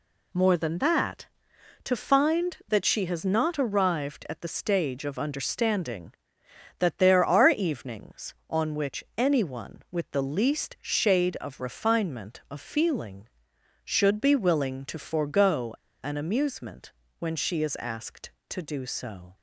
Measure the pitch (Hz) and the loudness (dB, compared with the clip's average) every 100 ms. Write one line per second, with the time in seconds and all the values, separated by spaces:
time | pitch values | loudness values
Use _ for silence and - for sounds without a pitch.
0 | _ _ _ 180 185 170 160 170 294 330 | _ _ _ 2 4 4 2 0 2 2
1 | 104 - - _ _ _ - - - 240 | 0 -6 -18 _ _ _ -20 -18 -4 -4
2 | - 277 294 330 349 - - 208 - 226 | 4 4 4 2 -2 -6 0 0 2 -2
3 | 175 170 190 208 311 330 247 202 190 165 | -2 -2 2 2 2 0 0 2 2 0
4 | 143 - - 170 165 - - 196 151 127 | -4 -8 -10 -8 -6 -6 0 0 0 -2
5 | 143 135 151 139 - - 226 208 139 101 | -6 -2 -4 -4 -6 -2 0 0 -4 -8
6 | 87 _ _ _ _ - - _ 180 - | -10 _ _ _ _ -20 -20 _ 0 4
7 | 185 185 113 180 285 - 180 139 131 110 | 6 6 4 6 6 4 0 -2 -6 -10
8 | - - - - _ 160 156 151 139 - | -12 -14 -14 -14 _ -2 0 -2 -4 -6
9 | - - 269 277 165 123 - - _ 175 | -10 -2 2 2 0 -4 -8 -14 _ -6
10 | - 143 135 156 247 294 - - - - | -2 -2 0 2 2 0 -6 -10 -4 0
11 | 214 185 180 180 139 - 127 - 220 226 | 4 4 2 -2 -10 -6 -8 -2 2 2
12 | 190 123 101 - _ 143 - 294 339 247 | 2 -4 -10 -14 _ -12 -4 0 0 0
13 | 110 95 104 _ _ _ _ _ - - | -6 -10 -18 _ _ _ _ _ -6 2
14 | 202 208 277 285 190 160 135 131 135 - | 2 4 2 4 4 2 0 -4 -8 -10
15 | - 160 151 196 196 147 117 - _ _ | -2 -2 2 4 4 2 -4 -10 _ _
16 | 143 147 156 233 294 - 117 67 - _ | -6 -4 -2 0 -2 -4 -10 -12 -18 _
17 | _ _ 165 160 - 165 151 - 120 113 | _ _ -4 -2 -2 0 -2 -2 -6 -6
18 | - - - _ _ - 156 143 127 - | -10 -16 -20 _ _ -10 -6 -6 -6 -6
19 | 120 95 87 - | -8 -10 -14 -18